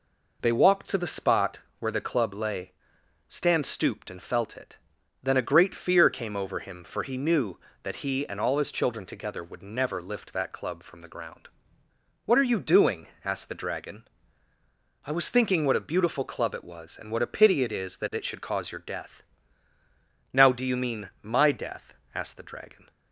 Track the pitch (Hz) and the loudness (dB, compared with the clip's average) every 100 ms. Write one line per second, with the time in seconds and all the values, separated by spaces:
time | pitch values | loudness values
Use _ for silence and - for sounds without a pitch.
0 | _ _ _ _ 120 117 165 196 - 185 | _ _ _ _ 0 6 6 4 0 -2
1 | 165 - - 110 98 - _ _ 113 107 | -2 0 2 4 2 -4 _ _ -4 -2
2 | - 123 113 101 107 98 92 _ _ _ | -2 0 0 -2 -4 -4 -8 _ _ _
3 | _ _ _ - 170 165 - - 151 107 | _ _ _ -2 2 2 0 0 -2 -2
4 | - 92 - 120 113 - - - _ _ | -10 -14 -2 -2 -2 -8 -18 -20 _ _
5 | _ _ 127 131 117 156 190 - - 180 | _ _ 0 2 6 6 6 0 2 4
6 | 160 - 113 101 95 92 - 90 85 104 | 4 2 -4 -4 -4 -6 -8 -14 -8 -6
7 | 98 131 147 165 107 85 - _ 98 - | -4 -2 2 2 0 -6 -18 _ -8 -4
8 | 139 135 139 101 117 143 147 - 131 113 | -4 -2 -4 -2 0 2 0 0 0 0
9 | 95 104 107 92 87 90 98 117 131 95 | -10 -8 -6 -6 -10 -12 -8 -2 -2 -2
10 | 87 104 - 92 92 - 98 85 - 85 | -6 -8 -6 -4 -4 -4 -8 -8 -14 -18
11 | 85 87 82 85 - _ _ _ _ _ | -14 -12 -12 -14 -20 _ _ _ _ _
12 | _ _ - 247 254 226 135 185 151 85 | _ _ 0 2 4 0 6 6 6 0
13 | 80 - 98 98 - 87 90 82 - 104 | -12 -10 -6 -6 -6 -6 -4 -6 -8 -14
14 | _ _ _ _ _ _ _ _ _ _ | _ _ _ _ _ _ _ _ _ _
15 | - 165 - 240 214 175 147 120 98 170 | -6 -4 2 2 2 2 2 0 0 0
16 | 170 - 127 - 113 101 - 85 82 - | 0 -2 -6 -2 -2 -2 -10 -14 -12 -14
17 | 107 113 120 - 214 160 120 104 95 - | -4 -2 -2 6 6 6 0 -2 -6 -4
18 | 104 110 - 95 - 101 92 87 90 95 | -4 -4 -6 -8 -4 -4 -4 -10 -8 -8
19 | 85 - _ _ _ _ _ _ _ _ | -8 -20 _ _ _ _ _ _ _ _
20 | _ _ _ 135 135 120 127 127 123 113 | _ _ _ 6 6 6 -2 0 -2 -4
21 | 98 _ 107 120 151 113 87 - - - | -8 _ -2 2 2 0 -6 -10 -16 -20
22 | _ - 85 - 82 - - - 95 _ | _ -8 -8 -12 -14 -14 -14 -18 -20 _
23 | _ | _